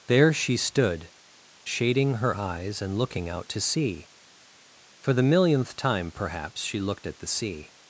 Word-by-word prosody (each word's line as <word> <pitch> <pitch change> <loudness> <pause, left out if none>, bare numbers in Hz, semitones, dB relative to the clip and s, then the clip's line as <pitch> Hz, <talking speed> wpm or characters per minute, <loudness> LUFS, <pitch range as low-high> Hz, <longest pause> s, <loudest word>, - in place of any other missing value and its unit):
There 145 +6 +7
she 130 -5 +1
stood, 85 - +1 0.5
shading 135 +3 +2
her 125 0 0
eyes 100 0 -5
and 100 0 -4
looking 110 -8 -2
out 85 0 -8
to 105 - -4
sea. 125 - 0 0.9
For 135 - +2
the 125 0 +3
millionth 150 -3 +4
time, 95 -11 -1
perhaps, - - -6
she - - -3
looked 100 +1 -4
at - - -10
the - - -13
sea. 75 0 -4
115 Hz, 160 wpm, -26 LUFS, 90-135 Hz, 0.9 s, There